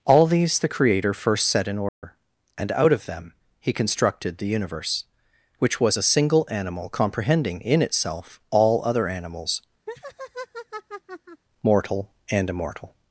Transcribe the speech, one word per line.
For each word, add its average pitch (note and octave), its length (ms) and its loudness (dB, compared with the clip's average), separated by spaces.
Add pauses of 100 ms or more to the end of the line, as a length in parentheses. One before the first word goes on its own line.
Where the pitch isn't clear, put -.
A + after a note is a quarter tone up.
All D3 220 8
these E3+ 320 2
the - 100 0
creator G2+ 460 2
first - 340 0
set G2 200 0
in G2+ 100 -4
order, G2+ 380 -8 (420)
and G2+ 140 -4
out D3 200 4
of A#2+ 140 0
them E2+ 280 -10 (260)
he - 120 -2
constructed G2+ 680 -2
the G2+ 80 -4
universe, F#2 580 -6 (540)
which - 200 0
was A2 160 4
a G2+ 80 -4
single D3+ 460 2
animal F#2 400 -6
comprehending A2 720 0
in D3+ 220 2
itself - 560 -4 (100)
all A2 340 4
other A#2 240 0
animals, E2+ 540 -6 (2000)
mortal G2+ 500 0 (180)
and F#2+ 180 -2
immortal. E2 480 -10 (140)